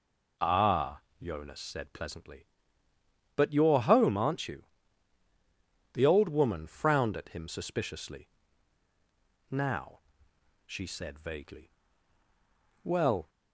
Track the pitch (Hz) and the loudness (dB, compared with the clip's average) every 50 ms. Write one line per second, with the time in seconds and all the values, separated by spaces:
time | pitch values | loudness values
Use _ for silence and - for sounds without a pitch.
0 | _ _ _ _ _ _ _ _ 87 82 90 110 107 104 92 80 69 65 73 - | _ _ _ _ _ _ _ _ 0 2 4 4 4 4 4 2 0 -4 -8 -16
1 | _ _ _ _ 87 85 80 73 73 71 67 - - - - 76 76 80 _ - | _ _ _ _ -10 -8 -8 -8 -10 -14 -14 -14 -14 -12 -10 -12 -12 -12 _ -10
2 | 85 80 - 82 _ - 71 69 _ _ _ _ _ _ _ _ _ _ _ _ | -10 -10 -10 -14 _ -18 -20 -20 _ _ _ _ _ _ _ _ _ _ _ _
3 | _ _ _ _ _ _ _ - 147 143 147 147 156 160 151 127 110 139 214 262 | _ _ _ _ _ _ _ 0 0 2 4 4 6 6 6 4 6 6 6 6
4 | 233 147 101 98 110 139 160 - - - 76 - _ _ _ _ _ _ _ _ | 6 4 4 2 0 0 -2 -4 -10 -12 -12 -14 _ _ _ _ _ _ _ _
5 | _ _ _ _ _ _ _ _ _ _ _ _ _ _ _ _ _ _ _ - | _ _ _ _ _ _ _ _ _ _ _ _ _ _ _ _ _ _ _ 2
6 | 127 147 180 208 214 185 147 151 143 120 92 78 80 - - - - 156 151 139 | 4 6 6 4 2 2 2 2 2 2 0 -4 -8 -12 -10 -2 0 2 4 4
7 | 123 110 95 78 - - - 87 80 80 - 95 90 - _ 117 107 - - - | 2 0 -2 -6 -10 -10 -12 -12 -10 -8 -10 -10 -10 -6 _ -8 -8 -6 -10 -12
8 | - - 73 67 - _ _ _ _ _ _ _ _ _ _ _ _ _ _ _ | -14 -14 -14 -16 -18 _ _ _ _ _ _ _ _ _ _ _ _ _ _ _
9 | _ _ _ _ _ _ _ _ _ _ 135 135 143 139 113 76 - - - _ | _ _ _ _ _ _ _ _ _ _ -6 -4 -2 -2 -4 -6 -8 -12 -20 _
10 | _ _ _ _ _ _ _ _ _ _ _ _ _ _ - - 95 87 - - | _ _ _ _ _ _ _ _ _ _ _ _ _ _ -10 -10 -10 -10 -8 -10
11 | 90 76 71 76 - 85 80 76 71 - - 73 73 _ _ _ _ _ _ _ | -10 -10 -12 -10 -10 -10 -10 -10 -10 -14 -18 -18 -20 _ _ _ _ _ _ _
12 | _ _ _ _ _ _ _ _ _ _ _ _ _ _ _ _ _ 175 175 175 | _ _ _ _ _ _ _ _ _ _ _ _ _ _ _ _ _ -4 0 2
13 | 160 135 110 90 76 _ _ _ _ _ | 2 2 0 0 -4 _ _ _ _ _